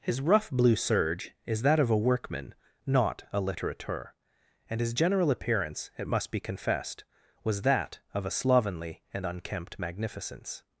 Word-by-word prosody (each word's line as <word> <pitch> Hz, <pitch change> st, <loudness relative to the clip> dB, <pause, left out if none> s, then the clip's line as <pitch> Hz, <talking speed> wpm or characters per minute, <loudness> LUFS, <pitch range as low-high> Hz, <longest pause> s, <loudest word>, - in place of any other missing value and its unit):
His 120 Hz, -, -1 dB
rough 210 Hz, +10 st, +4 dB
blue 125 Hz, -4 st, +5 dB
serge -, -, 0 dB
is 110 Hz, -1 st, -1 dB
that 150 Hz, +4 st, +5 dB
of 130 Hz, -6 st, +4 dB
a 110 Hz, -, +5 dB
workman, 125 Hz, +3 st, -1 dB, 0.3 s
not 130 Hz, -4 st, +2 dB
a 100 Hz, -, 0 dB
litterateur: 95 Hz, -3 st, -4 dB, 0.5 s
and 115 Hz, -, -4 dB
his 115 Hz, 0 st, 0 dB
general 175 Hz, +5 st, +3 dB
appearance, 110 Hz, -, -1 dB
it -, -, -6 dB
must -, -, -1 dB
be -, -, -1 dB
confessed, -, -, -3 dB, 0.4 s
was 105 Hz, -2 st, 0 dB
that -, -, +2 dB
of 100 Hz, -1 st, -2 dB
a 95 Hz, -, -3 dB
slovenly 100 Hz, -11 st, +2 dB
and -, -, -3 dB
unkempt 90 Hz, 0 st, -7 dB
magnificence. 95 Hz, +6 st, -6 dB
115 Hz, 155 wpm, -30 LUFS, 100-130 Hz, 0.5 s, blue